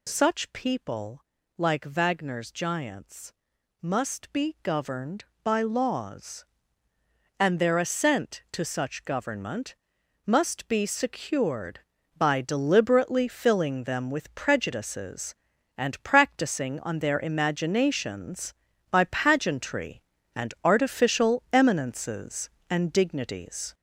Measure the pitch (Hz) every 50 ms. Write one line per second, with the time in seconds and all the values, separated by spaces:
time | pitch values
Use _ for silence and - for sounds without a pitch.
0 | _ - - - 285 311 - - - _ - - - 254 254 247 _ - 120 110
1 | 104 104 120 - _ _ _ _ _ _ _ - 170 165 156 143 - 143 139 170
2 | 170 175 175 160 156 143 123 117 113 - _ - 170 170 170 170 139 110 95 101
3 | - _ - - - - _ _ _ _ _ _ _ _ _ _ - 170 185 226
4 | 269 - - - - _ - 285 285 311 311 _ _ 190 160 151 143 - 131 127
5 | 131 147 185 214 - _ _ _ _ 220 220 220 226 220 220 247 262 254 185 127
6 | 107 98 104 - - - - - - _ _ _ _ _ _ _ _ _ _ _
7 | _ _ _ _ _ _ _ _ 196 190 180 160 175 170 165 170 175 - - -
8 | - 302 294 208 - - - - _ _ - - 170 - - 170 143 127 - -
9 | _ - 143 127 - 120 110 101 98 104 143 226 262 - - _ _ _ _ _
10 | _ _ _ _ _ - 220 285 339 - - - - _ 226 214 208 202 - -
11 | - 240 - - - - 311 285 233 165 131 113 92 87 - - _ _ _ _
12 | _ _ _ _ 160 151 139 135 131 - 156 139 139 143 175 214 220 240 254 254
13 | 254 - 254 254 254 240 - - - 240 214 190 165 143 135 131 120 135 127 127
14 | 127 127 139 151 - - _ - - - 285 254 - 175 139 110 107 - - -
15 | 98 92 - - - - - _ _ _ _ _ _ _ _ - 131 139 - -
16 | _ - - 277 285 - _ - 165 - - - 139 131 135 - - 165 165 156
17 | 156 147 143 - - 160 156 156 151 151 151 - 160 156 190 226 262 285 262 -
18 | - 113 101 98 90 98 180 - - - _ _ _ _ _ _ _ _ - 185
19 | 180 - - - - 294 311 285 - 190 147 127 - - - 104 82 80 67 -
20 | _ _ _ _ _ _ _ 117 120 117 - _ - 160 190 214 269 254 - -
21 | 247 226 - - 233 226 233 247 _ _ - 262 269 254 202 156 131 123 - -
22 | - - 110 98 98 - - - - - _ _ _ _ 180 175 175 165 - 196
23 | 190 170 - 143 120 - 101 90 85 - - - - - - _